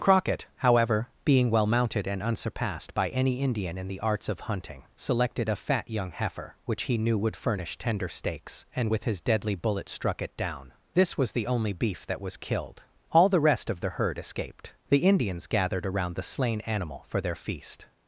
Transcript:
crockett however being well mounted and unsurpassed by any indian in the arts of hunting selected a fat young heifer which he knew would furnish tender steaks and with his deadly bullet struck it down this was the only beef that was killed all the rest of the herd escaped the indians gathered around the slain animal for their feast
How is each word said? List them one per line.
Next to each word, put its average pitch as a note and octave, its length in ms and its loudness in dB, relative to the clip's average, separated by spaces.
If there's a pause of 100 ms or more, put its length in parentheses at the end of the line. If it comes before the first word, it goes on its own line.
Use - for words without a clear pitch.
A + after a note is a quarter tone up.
crockett - 540 2
however A#2 540 4 (160)
being B2+ 260 6
well G#2+ 160 4
mounted A#2 400 2
and G2 160 -2
unsurpassed A2 720 -4
by F#2+ 140 0
any B2+ 300 0
indian G#2 380 -2
in F#2+ 100 -4
the F#2+ 120 -6
arts G#2+ 300 0
of G2 120 -4
hunting F#2 420 -6 (120)
selected A#2+ 520 0
a G#2+ 80 2
fat B2 320 -2
young G#2 220 -2
heifer - 460 -6 (100)
which - 180 -2
he A#2 140 0
knew A2 220 2
would G#2 160 0
furnish G2+ 420 -2
tender G2 320 -2
steaks - 560 -6 (100)
and A#2 160 0
with G#2+ 140 0
his G#2 180 -2
deadly G#2+ 360 0
bullet G2+ 320 -2
struck - 340 -4
it - 140 -8
down D2+ 360 -6 (220)
this F3+ 220 2
was B2+ 160 0
the A2+ 160 -2
only A2+ 240 0
beef G2+ 340 -2
that F2+ 140 -4
was F#2+ 160 -6
killed D#2 480 -6 (260)
all F3+ 180 6
the F3 120 4
rest C#3+ 280 2
of F2+ 120 -4
the F#2+ 100 -2
herd F2+ 280 -2
escaped - 540 -6 (160)
the C#3+ 100 6
indians C3+ 500 2
gathered F#2 360 0
around F2+ 300 -2
the - 80 -4
slain A#2 380 0
animal F#2 480 -4
for G2+ 120 0
their F2 140 -2
feast - 540 -8 (200)